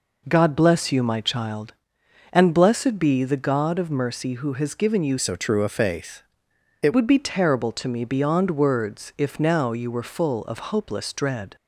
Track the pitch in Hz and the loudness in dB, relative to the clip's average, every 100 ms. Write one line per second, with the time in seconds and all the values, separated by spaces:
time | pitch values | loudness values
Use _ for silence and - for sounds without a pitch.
0 | _ _ 135 165 165 139 170 165 - 131 | _ _ 0 4 4 4 4 4 2 0
1 | 120 110 - 120 110 107 107 _ _ _ | 0 -2 -4 -4 -6 -8 -12 _ _ _
2 | _ _ _ 180 180 160 185 233 277 208 | _ _ _ 4 4 6 4 4 -2 0
3 | 156 131 131 139 139 139 156 175 170 139 | 0 0 0 -2 0 0 0 -2 -2 -2
4 | 123 - 131 123 147 127 147 - 214 214 | -2 -4 -8 -6 -6 -4 -6 -2 0 0
5 | 147 131 - 90 - 104 104 - 104 85 | 0 -2 -4 -4 0 0 0 0 0 -2
6 | - - _ _ _ _ _ _ 151 254 | -10 -20 _ _ _ _ _ _ 2 2
7 | 233 277 - 190 175 131 117 - 131 120 | 4 2 2 0 2 2 -2 -4 -6 -6
8 | 120 135 143 170 190 143 143 123 104 - | -2 0 2 2 0 2 2 2 -2 -8
9 | - - 143 - 156 170 123 117 120 117 | -18 -6 -6 0 0 2 0 -4 -4 -6
10 | 117 - 165 117 - 113 - 214 - 110 | -8 -4 -2 -2 -6 -10 -4 -4 -4 -8
11 | - - 139 123 98 - | -6 -4 -4 -4 -10 -16